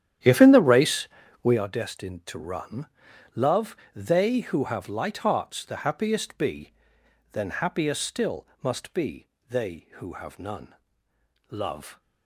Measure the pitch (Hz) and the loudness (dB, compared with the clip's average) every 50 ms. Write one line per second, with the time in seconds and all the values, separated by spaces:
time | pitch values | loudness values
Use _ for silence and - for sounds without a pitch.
0 | _ _ _ _ - 123 127 - 262 269 277 254 170 127 120 123 156 - - - | _ _ _ _ 4 4 8 10 10 10 10 10 8 8 6 6 6 2 -2 -6
1 | - - _ - - - _ _ _ 120 120 110 101 98 - 120 104 - - - | -8 -14 _ -20 -20 -20 _ _ _ 0 2 2 0 -4 -6 -8 -8 -8 -10 -12
2 | - 92 92 87 _ - - 85 76 85 90 82 - - 104 123 151 _ _ _ | -12 -12 -12 -12 _ -14 -14 -14 -10 -10 -10 -10 -10 -10 -12 -12 -14 _ _ _
3 | _ - - - - _ _ 113 120 147 170 208 226 - - - - _ _ 107 | _ -20 -20 -20 -20 _ _ -2 0 2 0 0 -2 -6 -16 -20 -20 _ _ -14
4 | 101 101 170 180 196 226 254 247 - - - 151 127 - 120 101 - - 101 107 | -2 0 2 2 2 0 -2 -4 -4 -2 -4 -4 -2 -2 -6 -8 -8 -8 -8 -6
5 | 143 208 - - - 214 160 117 - _ - - - - - - - 147 156 - | -6 -6 -8 -2 -2 0 0 0 -2 _ -12 -16 -12 -12 -12 -6 -4 -6 -4 -4
6 | 220 214 220 202 - - - _ 156 110 76 73 76 _ _ _ _ _ _ _ | -4 -4 -4 -4 -6 -12 -6 _ -4 -4 -4 -8 -16 _ _ _ _ _ _ _
7 | _ _ _ _ _ _ - 107 104 90 - - 170 180 _ 180 156 147 139 - | _ _ _ _ _ _ -8 -6 -6 -6 -6 -4 -6 -4 _ -4 -4 -4 -4 -6
8 | - - _ - 233 165 95 76 _ _ _ _ - 127 120 - - - _ 185 | -8 -8 _ -4 -4 -4 -4 -8 _ _ _ _ -6 -6 -6 -6 -10 -8 _ -6
9 | 156 98 71 64 _ _ _ _ _ _ 117 127 113 95 85 78 _ _ - - | -6 -6 -8 -12 _ _ _ _ _ _ -4 -4 -4 -4 -10 -12 _ _ -18 -14
10 | 95 90 80 - 87 76 - - 90 101 107 78 65 - - _ _ _ _ _ | -14 -14 -12 -12 -14 -14 -14 -12 -12 -12 -12 -12 -14 -20 -20 _ _ _ _ _
11 | _ _ _ _ _ _ _ _ _ _ 117 104 101 85 76 78 - - - _ | _ _ _ _ _ _ _ _ _ _ -10 -8 -8 -8 -8 -10 -14 -20 -20 _
12 | _ _ _ _ _ | _ _ _ _ _